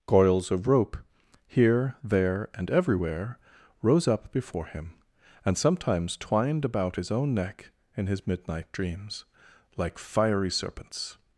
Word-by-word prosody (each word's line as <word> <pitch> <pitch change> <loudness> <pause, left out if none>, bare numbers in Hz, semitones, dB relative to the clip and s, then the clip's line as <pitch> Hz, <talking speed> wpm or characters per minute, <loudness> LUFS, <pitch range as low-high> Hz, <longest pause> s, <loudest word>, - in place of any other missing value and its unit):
Coils 95 -1 +5
of 95 +4 -1
rope 130 -6 +4 0.5
here, 125 +2 +4
there, 95 -1 +1
and 90 - -6
everywhere 95 - 0 0.4
rose 165 +1 +5
up 110 -3 +1
before 90 -11 -4
him, 80 +2 -11 0.5
and 95 -2 +2
sometimes 90 - +1
twined 140 +8 0
about 95 -8 -1
his 90 +1 -5
own 130 +5 +1
neck 95 -1 -4 0.2
in 100 -2 -3
his 100 -1 -3
midnight 90 -4 -5
dreams, 100 +3 -6 0.5
like - - -4
fiery 105 -4 +1
serpents. - - -5
100 Hz, 130 wpm, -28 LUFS, 90-120 Hz, 0.5 s, Coils